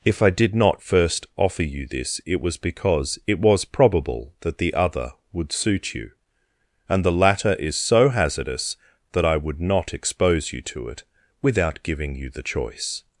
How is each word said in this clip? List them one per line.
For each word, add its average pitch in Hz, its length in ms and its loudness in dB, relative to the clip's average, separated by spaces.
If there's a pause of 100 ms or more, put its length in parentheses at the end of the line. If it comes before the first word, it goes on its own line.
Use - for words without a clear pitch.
If - 180 2
I 101 100 6
did 104 240 2
not 107 260 4
first - 460 2 (100)
offer 95 260 0
you 69 220 -6
this, 64 400 -8
it 82 160 -2
was 85 160 -4
because 85 720 -2
it 104 120 0
was 101 260 4
probable 80 760 0
that 82 160 -6
the - 160 -2
other 69 380 -2 (200)
would 82 200 -6
suit - 420 -2
you, 55 180 -10 (760)
and 95 160 2
the 90 60 4
latter 95 420 2
is - 220 -4
so 120 340 4
hazardous 73 680 -4 (340)
that 85 140 0
I 80 120 2
would 76 240 -4
not 92 320 0
expose 87 580 0
you 64 100 -10
to 62 260 -10
it 60 160 -14 (380)
without 98 420 0
giving 71 320 -6
you 65 140 -10
the 69 140 -12
choice. - 600 -6 (160)